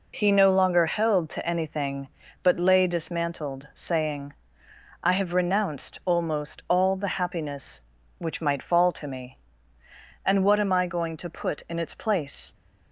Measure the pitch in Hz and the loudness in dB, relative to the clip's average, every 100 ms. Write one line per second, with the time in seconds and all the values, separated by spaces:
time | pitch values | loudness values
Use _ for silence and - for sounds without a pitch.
0 | _ - 208 196 196 190 185 175 165 - | _ -2 2 6 6 4 4 2 2 0
1 | 220 196 160 - - 170 156 151 139 139 | 2 2 0 -6 -4 -2 -2 -4 -4 -4
2 | 135 _ - - 180 170 180 185 185 170 | -10 _ -20 0 2 4 4 4 4 0
3 | - 170 170 - 143 135 - - - 165 | -2 -2 -4 -4 -6 -6 -8 -2 0 2
4 | 156 143 139 - _ _ - - - - | 0 -4 -10 -14 _ _ -20 -20 -20 -4
5 | 175 185 180 180 175 196 190 147 - - | -2 0 0 0 2 0 0 -4 -6 -6
6 | - 170 165 151 147 - - 180 190 190 | -2 0 0 -2 -4 -10 0 2 2 0
7 | 196 - 180 175 151 143 - - _ _ | -4 -4 -4 -4 -6 -2 0 0 _ _
8 | _ _ 165 - 151 139 - 175 180 - | _ _ -6 -2 -2 -2 0 2 2 0
9 | 143 131 127 - _ _ _ _ - - | -8 -8 -10 -16 _ _ _ _ -20 -20
10 | - - - 202 190 208 202 185 180 175 | -20 -6 0 2 4 2 2 0 0 -2
11 | 165 160 175 - 202 147 - 170 165 - | -4 -6 -10 -6 -4 -4 -6 -6 -4 -4
12 | 220 196 139 - - _ _ _ _ | 0 0 2 0 0 _ _ _ _